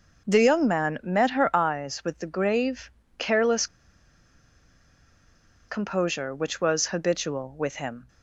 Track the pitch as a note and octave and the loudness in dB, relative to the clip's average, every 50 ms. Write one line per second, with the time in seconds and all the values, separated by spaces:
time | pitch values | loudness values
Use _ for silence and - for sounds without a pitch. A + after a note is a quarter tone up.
0 | _ _ _ _ _ G#3 G3 G#3+ A3+ B3 D4+ E4+ D#4 A3+ F3 D#3+ D#3 D#3 D#3 - | _ _ _ _ _ 2 4 6 6 6 6 6 4 2 2 2 0 0 -2 -4
1 | - F3+ F3+ G3 A#3+ B3+ B3+ C4 C#4 - - F3 E3+ D#3+ D3+ C#3+ C#3+ C#3 - - | -4 0 2 2 2 2 4 2 2 4 4 2 2 2 0 -2 -6 -8 -10 -6
2 | _ F3 E3 _ F3 D#3+ - F#3 F#3+ G3+ G#3+ A#3 B3 C4 B3+ - - - _ _ | _ -8 -6 _ -12 -8 -4 -2 0 0 2 0 0 -2 -4 -6 -14 -20 _ _
3 | _ _ _ - - - A3 A3 A3+ A#3 A#3 A3 - - _ _ _ _ _ _ | _ _ _ -10 -2 0 2 2 4 2 2 0 -2 -8 _ _ _ _ _ _
4 | _ _ _ _ _ _ _ _ _ _ _ _ _ _ _ _ _ _ _ _ | _ _ _ _ _ _ _ _ _ _ _ _ _ _ _ _ _ _ _ _
5 | _ _ _ _ _ _ _ _ _ _ _ _ _ _ - G#3+ G3+ - - F#3+ | _ _ _ _ _ _ _ _ _ _ _ _ _ _ -6 -6 -6 -2 -2 -2
6 | F3+ E3+ - D3+ C3+ C3+ C3+ C#3+ D#3+ D#3 - - F3+ D#3+ D#3+ D#3 - - - F3 | 0 0 -2 -4 -6 -8 -4 -6 -6 -6 -2 0 0 0 2 0 -2 -2 -4 -2
7 | D#3+ F3+ E3+ - - D#3+ C#3+ C3+ C3 C3 C#3 D#3 D#3 C#3 - - D3 B2 A#2 A#2+ | 0 0 -2 0 -2 -4 -4 -6 -8 -10 -6 -6 -6 -6 -4 -6 -8 -8 -8 -12
8 | B2 - _ _ | -18 -20 _ _